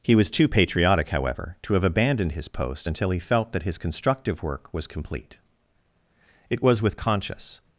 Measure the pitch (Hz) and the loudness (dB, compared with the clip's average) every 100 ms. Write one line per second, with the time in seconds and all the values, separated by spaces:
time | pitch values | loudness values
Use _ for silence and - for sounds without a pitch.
0 | - 113 101 - 151 117 87 87 87 92 | 6 4 4 4 4 4 2 4 4 4
1 | 78 73 65 - - - - 98 92 87 | 0 -2 -2 -4 -10 -14 -2 2 2 2
2 | 127 131 85 76 - - 64 67 - 78 | 0 0 -2 -4 -8 -6 -6 -4 -6 -2
3 | 95 92 - 117 110 87 82 82 87 - | -2 -2 0 -2 0 -6 -4 -4 -6 -2
4 | 131 131 - 80 78 69 - 82 - 80 | -2 -2 -4 -4 -6 -8 -8 -8 -8 -10
5 | 76 73 - - _ _ _ _ _ _ | -8 -10 -12 -20 _ _ _ _ _ _
6 | _ _ _ _ _ 117 131 117 107 - | _ _ _ _ _ 0 2 4 0 -2
7 | 113 104 - - - - _ | -2 -2 -4 -10 -12 -14 _